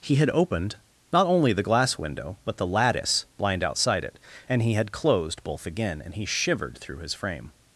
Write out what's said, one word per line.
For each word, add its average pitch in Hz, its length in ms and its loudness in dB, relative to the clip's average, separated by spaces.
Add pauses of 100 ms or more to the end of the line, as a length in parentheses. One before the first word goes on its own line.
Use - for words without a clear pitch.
He - 140 2
had 143 140 4
opened, 104 460 0 (360)
not 180 140 4
only 170 260 4
the 98 100 2
glass 113 360 2
window, 76 460 -8
but 110 120 -4
the 98 100 -2
lattice 104 600 0 (100)
blind 95 260 0
outside 90 420 0
it, - 140 -12 (300)
and 123 140 2
he 117 120 2
had 107 180 0
closed 92 520 0
both 78 240 -8
again, 85 380 -4
and 80 100 -12
he 104 100 -6
shivered 80 540 -2
through 71 200 -12
his 76 160 -8
frame. 80 380 -8 (220)